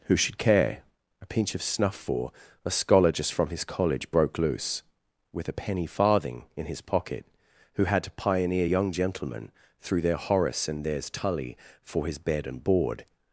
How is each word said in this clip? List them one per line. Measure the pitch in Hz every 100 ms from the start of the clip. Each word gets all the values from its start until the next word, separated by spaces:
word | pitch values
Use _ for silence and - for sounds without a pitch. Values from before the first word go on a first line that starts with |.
Who | -
should | 90 - -
care | 117 101 60 53 _ _ _ _
a |
pinch | - 117 101
of | 90
snuff | - - 101
for | - - 62 62 - - _
"a | 92
scholar | - - 98 87
just | 78 -
from | - 76
his | 80
college | - - 87 67 -
broke | 82 73 -
loose" | 80 62 - - _ _ _ _ _
with | 87 -
a |
penny | - - 95
farthing | 80 - 104 104 71 62 -
in | -
his | 78 78
pocket, | - 92 - 60 - _ _ _ _
who | -
had | 92 98
to | -
pioneer | - 101 92 90 92
young | 87 92 98
gentlemen | 85 92 - 73 55 - _ _ _
through | - 90
their | 82 82
Horace | - 98 78 64 -
and | 76
theirs | 76 73 -
Tully | - 101 80 64 - - _
for | - 85 78
his | 71
bed | - 76 69
and | 64
board? | 95 92 67 58 - _ _